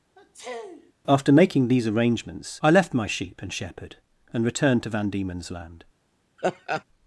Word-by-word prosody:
After 140 +1 +4
making 145 -5 +6
these 125 -2 +2
arrangements, 115 0 -2
I 155 - +5
left 185 -1 +5
my 115 -6 -1
sheep - - -6
and - - -12
shepherd - - -10 0.3
and 115 - -2
returned 125 -1 +1
to 110 - -8
Van 105 -2 -3
Diemen's 90 -2 -8
Land. 85 -1 -15
115 Hz, 135 wpm, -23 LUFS, 100-140 Hz, 0.3 s, making